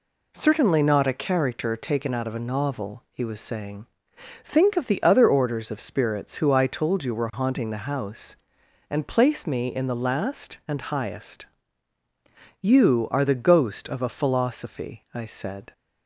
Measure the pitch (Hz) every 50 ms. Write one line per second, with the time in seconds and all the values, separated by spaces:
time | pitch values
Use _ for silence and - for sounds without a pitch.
0 | _ _ _ _ _ _ _ - - 302 311 - 277 196 165 156 147 147 147 147
1 | 135 135 123 - - - 185 175 147 131 120 - - 117 113 113 - - 147 135
2 | - 131 127 120 113 110 110 113 120 120 131 139 143 143 131 - 101 101 104 117
3 | _ _ _ - 123 113 110 107 - - 120 110 104 101 101 101 110 _ _ _
4 | _ _ _ - - - - - _ - - 302 359 403 - 370 254 - 202 -
5 | - 160 202 247 247 120 131 139 127 113 117 113 110 - 110 - - - _ 139
6 | 123 113 107 101 - - - - 160 143 135 131 131 131 - - 156 160 190 185
7 | 143 127 110 113 117 110 - 120 131 131 131 135 117 110 107 104 101 135 143 135
8 | 110 101 113 - - - - _ _ _ _ _ _ _ _ _ _ _ - 156
9 | 151 - - 233 240 294 294 - - 160 135 123 120 127 - 131 131 127 123 120
10 | 123 127 127 143 180 254 285 - - - - - _ - 147 135 - - 151 139
11 | 123 104 90 104 - - - _ - _ _ _ _ _ _ _ _ _ _ _
12 | _ _ _ _ _ _ _ - - - _ _ - 190 247 269 240 156 123 120
13 | 113 - - 135 143 131 135 123 113 175 175 170 131 104 - - - - 131 123
14 | 127 117 - - 147 135 127 127 127 123 - - - 120 - - - - - -
15 | _ _ - 120 113 113 - - - 113 98 101 117 - _ _ _ _ _ _
16 | _